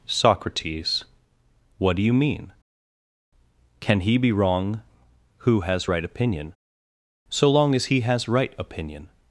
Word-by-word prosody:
SOCRATES: 80 0 +1 0.7
What 95 -2 +1
do 95 - -2
you 110 +3 +3
mean? 130 -6 0 1.3
Can 100 -2 +2
he 110 +6 +3
be 125 -1 +2
wrong 100 +1 0 0.6
who 115 -4 +2
has 90 0 -3
right 85 -3 -1
opinion, 85 -6 -4 0.8
so 145 -1 +4
long 145 -1 +4
as 125 - +1
he 135 -2 +2
has 120 0 -1
right 130 +3 0
opinion? 75 -2 -11
105 Hz, 130 wpm, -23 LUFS, 90-125 Hz, 1.3 s, so